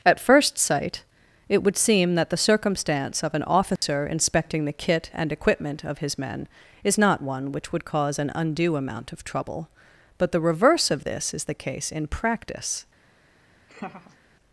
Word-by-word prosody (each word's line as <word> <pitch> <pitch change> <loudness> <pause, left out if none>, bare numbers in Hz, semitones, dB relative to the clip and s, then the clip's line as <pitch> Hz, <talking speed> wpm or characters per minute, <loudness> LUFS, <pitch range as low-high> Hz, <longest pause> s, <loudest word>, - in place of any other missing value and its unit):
At 175 - +6
first 285 +3 +6
sight, - - +1 0.4
it 200 0 +2
would 200 -2 +2
seem 180 -6 +4
that 165 0 0
the 175 - 0
circumstance 180 -8 +1
of 155 -1 -3
an 150 - -1
officer 175 -5 +1
inspecting 160 0 0
the 145 - -3
kit 160 +2 -2
and 160 -2 -3
equipment 150 -3 -1
of 145 -1 -7
his 145 -3 -4
men 135 -1 -8 0.4
is 200 0 +3
not 200 -6 +4
one 135 0 -6
which - - -8
would 170 - -4
cause 145 -2 -2
an 145 -2 -3
undue 165 0 -1
amount 135 -3 -7
of - - -14
trouble, - - -7 0.5
but 180 -1 0
the 175 - +1
reverse 200 - +4
of - - -3
this - - -4
is - - -5
the - - -6
case - - -6
in 155 -1 -6
practice. 230 +7 -4
165 Hz, 170 wpm, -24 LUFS, 145-190 Hz, 0.5 s, At